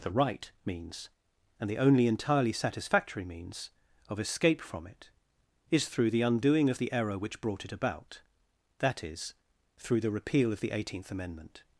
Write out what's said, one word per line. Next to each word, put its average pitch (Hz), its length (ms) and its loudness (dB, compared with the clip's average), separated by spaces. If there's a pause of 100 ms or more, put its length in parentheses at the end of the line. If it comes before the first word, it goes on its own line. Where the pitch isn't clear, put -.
The 92 100 -4
right 120 400 0 (140)
means, 85 440 -8 (500)
and 107 100 -4
the 107 80 -2
only 131 300 8
entirely 120 460 2
satisfactory 110 720 -2
means, 87 460 -10 (400)
of 104 100 -4
escape 160 400 2
from 85 280 -10
it - 240 -20 (580)
is 156 180 2
through 117 220 2
the 117 140 2
undoing 135 480 4
of 123 80 -4
the 120 140 -2
error 110 260 0
which 104 240 -6
brought 101 240 -4
it - 80 -8
about 98 500 -6 (560)
that - 240 0
is, - 300 -10 (460)
through 117 240 0
the 113 80 0
repeal 113 420 0
of 101 80 -6
the - 100 -2
Eighteenth 104 400 -6
Amendment. 87 520 -10 (180)